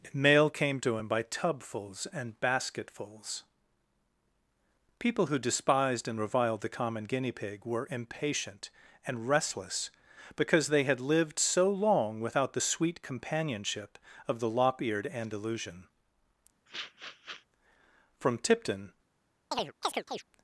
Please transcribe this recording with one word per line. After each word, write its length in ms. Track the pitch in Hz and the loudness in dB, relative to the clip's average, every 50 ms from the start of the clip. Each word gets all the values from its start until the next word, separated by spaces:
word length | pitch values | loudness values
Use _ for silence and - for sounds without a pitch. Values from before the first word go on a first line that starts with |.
| - - - | -18 -8 -4
Mail 360 | 139 139 143 147 147 151 151 | 4 6 8 8 8 8 6
came 300 | - - 147 143 139 131 | 2 0 -2 -2 -2 0
to 160 | - 127 113 | 0 0 0
him 120 | 110 110 104 | 0 -2 0
by 140 | 110 110 113 | 0 0 0
tubfuls 840 | - - - - 175 147 123 - - - 117 101 101 95 - - - | -4 -6 -2 -2 -2 -2 -2 -8 -10 -10 -10 -10 -10 -10 -12 -12 -10
and 280 | - 156 123 117 107 _ | -8 -10 -10 -10 -6 _
basketfuls. 1040 | - 123 127 127 - - - 117 104 - - - 104 101 107 110 - - - - - _ _ _ _ _ _ _ _ _ _ _ _ _ _ _ _ _ _ _ _ _ _ _ _ _ _ _ _ _ _ _ | 0 2 2 2 -2 -4 -6 -8 -10 -10 -12 -14 -14 -12 -12 -16 -12 -12 -12 -12 -12 _ _ _ _ _ _ _ _ _ _ _ _ _ _ _ _ _ _ _ _ _ _ _ _ _ _ _ _ _ _ _
People 300 | - 240 233 - 180 135 | -2 0 2 2 2 2
who 100 | 151 131 | 2 0
despised 720 | 117 120 - - - - 139 135 135 131 127 113 - 131 | 0 0 -2 2 2 4 4 4 4 2 0 -2 -2 -4
and 120 | 113 110 | -2 -2
reviled 440 | 107 104 - 127 120 117 113 104 | -2 0 2 2 2 2 0 -2
the 60 | - 113 | -4 -6
common 360 | - - 123 113 113 110 107 | -4 -2 -2 -2 -2 -6 -4
guinea 280 | 104 131 131 131 123 | -4 -4 -2 -2 -4
pig 340 | 113 - 117 101 101 101 - | -4 -6 -8 -8 -8 -8 -6
were 220 | 117 117 117 135 - | -4 -2 -2 -2 -4
impatient 800 | 139 120 117 _ - - 151 147 143 - - 104 95 104 - - _ - - - - _ _ | -6 -8 -8 _ -8 -4 -4 -2 -2 -4 -6 -8 -12 -14 -16 -18 _ -20 -20 -20 -20 _ _
and 220 | - 127 117 113 123 | -8 -6 -6 0 2
restless 600 | 143 151 - - - 104 92 90 - - - - _ _ _ _ - - - - - | 2 2 2 0 -6 -8 -8 -6 -6 -8 -8 -8 _ _ _ _ -20 -20 -20 -16 -2
because 320 | - 147 - - 165 131 135 | -2 2 4 4 4 6 6
they 160 | 151 147 135 | 4 4 6
had 160 | 135 135 120 | 4 2 2
lived 380 | 127 139 156 165 165 156 - - | 2 2 4 4 2 2 0 0
so 320 | - - - 180 185 196 | 0 2 4 4 4 4
long 500 | 202 185 208 214 202 151 113 107 110 110 | 4 2 4 4 4 4 4 0 -2 -4
without 340 | 113 113 - 147 135 - - | -4 0 2 0 0 2 0
the 80 | 131 | -2
sweet 420 | - - - - 165 170 165 - | -2 -2 0 0 0 0 0 -4
companionship 960 | - - 135 113 - - 156 156 160 151 117 101 104 - - 107 101 - _ - _ - - - - - | -10 -10 -10 -8 -6 -4 -2 -2 -2 -2 -4 -4 -4 -6 -6 -6 -10 -12 _ -20 _ -20 -20 -10 -6 -6
of 100 | 127 113 | -2 0
the 120 | 120 113 | -2 0
lop 300 | 110 123 127 131 127 - | 2 4 4 4 2 0
eared 260 | 151 113 107 101 101 | -2 -2 -2 -2 -4
Andalusian. 800 | 90 - 120 113 110 107 101 104 110 113 110 - 95 87 90 90 _ _ _ _ _ _ _ _ _ _ _ _ - _ _ _ _ - - - - _ _ - - - _ _ - - - _ _ _ _ _ _ _ _ _ _ _ _ _ _ _ | -4 -6 -6 -6 -6 -6 -6 -4 -4 -4 -6 -6 -10 -12 -16 -20 _ _ _ _ _ _ _ _ _ _ _ _ -20 _ _ _ _ -12 -12 -12 -12 _ _ -18 -18 -18 _ _ -16 -16 -16 _ _ _ _ _ _ _ _ _ _ _ _ _ _ _
From 200 | _ - 135 120 113 | _ 0 0 0 0
Tipton 540 | - - 226 226 - - 104 98 101 95 _ _ _ _ _ _ _ _ _ _ _ _ - - 196 143 - _ - - - 233 175 - 262 202 - _ _ _ | 2 2 2 2 2 -4 -4 -4 -8 -16 _ _ _ _ _ _ _ _ _ _ _ _ -4 -4 -4 -6 -8 _ -6 -4 -4 -4 -8 -6 -10 -12 -12 _ _ _